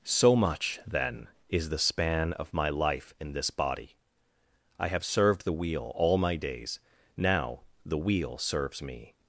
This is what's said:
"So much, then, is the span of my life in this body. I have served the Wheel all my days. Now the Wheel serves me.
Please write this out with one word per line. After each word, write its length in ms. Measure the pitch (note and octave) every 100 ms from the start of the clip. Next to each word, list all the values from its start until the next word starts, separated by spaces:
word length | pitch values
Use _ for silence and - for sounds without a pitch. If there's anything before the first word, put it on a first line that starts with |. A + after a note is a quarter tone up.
"So 320 | - - B2
much, 440 | B2 G2 D2+ - - -
then, 400 | D2+ B1+ A1+ A1+ _ _
is 200 | F2+ D#2+
the 80 | D#2
span 560 | - - E2 D#2+ D#2+
of 200 | - D#2+
my 160 | E2 D2+
life 440 | D2 D2+ C2+ - -
in 140 | D2+
this 160 | C#2+ -
body. 460 | - C#2+ C2+ - _ _ _ _ _ _ _ _ -
I 100 | F2
have 160 | F2
served 400 | - - G#2 F#2+
the 80 | -
Wheel 400 | D#2+ E2+ D#2+ A#1 -
all 200 | E2 F#2
my 200 | F2+ E2+
days. 440 | D2 B1 A1+ - _ _ _ -
Now 460 | F#2 F#2 B1+ A#1+ - -
the 140 | - D#2
Wheel 400 | F#2 G2 C#2 B1
serves 440 | - D#2 C#2 -
me. 320 | C#2 A#1+ A#1 _